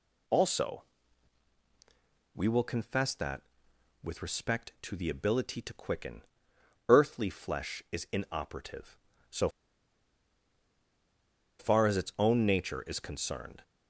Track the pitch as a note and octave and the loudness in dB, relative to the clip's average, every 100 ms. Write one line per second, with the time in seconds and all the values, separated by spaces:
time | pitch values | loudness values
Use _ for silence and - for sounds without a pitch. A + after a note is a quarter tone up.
0 | _ _ _ E3+ F#3 - A1+ - _ _ | _ _ _ 2 4 2 -2 -6 _ _
1 | _ _ _ _ _ _ _ _ _ _ | _ _ _ _ _ _ _ _ _ _
2 | _ _ _ - G2+ A#2 A#2 A#2+ - C3+ | _ _ _ -2 0 2 0 -4 -2 -2
3 | C3+ - C#2+ C2+ _ _ _ _ _ _ | -2 -2 -6 -6 _ _ _ _ _ _
4 | - - F2+ - - A#2 - _ - F2+ | -8 -6 -6 -4 -2 -4 -6 _ -10 -4
5 | E2 C#2+ G#2 B2 - - - - - F2+ | -4 -2 0 0 -2 -8 -10 -12 -6 -4
6 | C2+ A1 - _ _ _ _ _ - A#2 | -4 -12 -20 _ _ _ _ _ 8 8
7 | C3+ - G#2 - - D2 - - - F2 | 8 -2 -6 -6 -6 -4 -4 -10 -8 -8
8 | - G2 - D#2+ E2 - - - - - | -4 -4 -2 -6 -6 -10 -10 -12 -14 -20
9 | _ _ _ - F2 - _ _ _ _ | _ _ _ 0 0 -2 _ _ _ _
10 | _ _ _ _ _ _ _ _ _ _ | _ _ _ _ _ _ _ _ _ _
11 | _ _ _ _ _ _ - A2 G#2+ G2 | _ _ _ _ _ _ 2 4 4 2
12 | - - G#2+ A#2+ G#2+ F#2+ - C2+ - D#2+ | -2 2 4 6 4 2 0 -8 -6 -8
13 | - C#2+ - C2 A#1 - _ _ | -6 -6 -6 -6 -10 -16 _ _